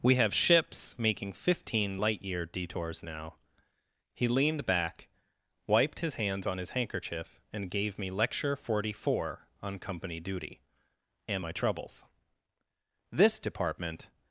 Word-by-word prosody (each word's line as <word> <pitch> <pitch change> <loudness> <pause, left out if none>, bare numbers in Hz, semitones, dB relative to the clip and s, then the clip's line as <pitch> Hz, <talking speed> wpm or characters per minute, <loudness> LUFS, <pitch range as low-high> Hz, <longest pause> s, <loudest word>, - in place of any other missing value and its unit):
We 130 +2 +8
have 110 -5 +4
ships 170 -2 +5
making 110 -4 +1
fifteen 105 - 0
light 105 -2 +1
year 90 -3 -2
detours 85 -1 -5
now." 80 -1 -8 0.8
He 120 - +1
leaned 140 +4 +3
back, 85 -2 0 0.6
wiped 145 - +4
his 165 -5 -2
hands 100 -3 -1
on 95 - 0
his 90 -1 -5
handkerchief 95 -9 -3
and 100 -4 -5
gave 100 0 -1
me 95 -2 -2
Lecture 115 +8 +1
Forty 110 -5 -1
four - - -2
on 100 -1 -5
Company 85 -3 -6
Duty 90 -3 -6 0.7
and 95 -4 -1
My 85 -2 -5
Troubles. - - -2 1.1
"This - - +6
department 80 -2 -4
100 Hz, 135 wpm, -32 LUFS, 90-115 Hz, 1.1 s, We